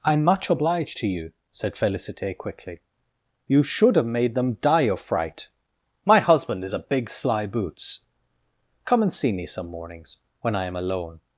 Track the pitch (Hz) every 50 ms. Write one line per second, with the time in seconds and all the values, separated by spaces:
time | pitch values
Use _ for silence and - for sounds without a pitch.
0 | - 156 151 151 151 165 196 190 - - 170 - 147 160 175 175 160 - - -
1 | 120 101 92 85 80 82 _ _ _ _ _ - - 101 - - 113 104 95 92
2 | - - 95 - 104 98 92 - - 104 - - - 92 87 - _ _ _ _
3 | _ _ _ _ _ _ _ _ _ - 135 143 139 - - - - 254 208 170
4 | 117 117 117 120 123 123 117 127 123 127 117 - - 147 156 165 143 110 92 -
5 | - - - 85 82 82 - - - _ _ _ _ _ _ _ _ _ _ _
6 | _ 190 220 196 - - 165 147 - - 107 92 92 95 98 95 - _ 139 131
7 | 120 104 - - - 127 113 107 107 107 107 120 101 80 - - - - - -
8 | _ _ _ _ _ _ _ _ _ _ _ _ _ _ _ _ _ - 247 226
9 | 220 190 - - - 123 101 90 85 - - - 87 85 85 82 82 82 85 85
10 | 82 - - _ _ _ _ _ - 117 104 98 92 90 90 90 90 92 95 92
11 | 85 82 82 80 _ _ _